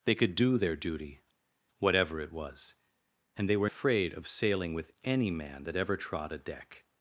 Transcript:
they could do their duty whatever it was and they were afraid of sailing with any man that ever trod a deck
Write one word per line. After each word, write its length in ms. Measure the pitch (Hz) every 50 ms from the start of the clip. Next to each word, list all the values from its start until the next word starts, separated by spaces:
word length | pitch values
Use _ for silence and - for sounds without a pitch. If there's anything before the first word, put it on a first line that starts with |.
| _
they 120 | 117 110
could 180 | - 117 98 85
do 240 | - 123 127 127
their 180 | 113 98 87 80
duty 460 | 76 - 87 80 76 76 71 69 - _ _ _ _ _ _ _ _ _ _ _ _
whatever 420 | 98 98 90 92 92 78 80 78
it 100 | 76 78
was 440 | 80 80 78 71 71 - - - - _ _ _ _ _ _ _ _ _ _ _ _
and 140 | - 101 95
they 80 | 104
were 120 | 101 104
afraid 480 | 104 - - - 139 120 104 92 82
of 160 | - 80 - -
sailing 460 | - - 117 107 98 95 90 85 80
with 180 | 82 78 - _ _ -
any 260 | 127 131 131 120 98
man 320 | 85 80 76 71 69 69
that 140 | 71 82 82
ever 200 | 90 95 98 98
trod 360 | 90 - - - 78 76 76
a 80 | 80 73
deck 440 | - - 73 - - _ - - _ _ _ _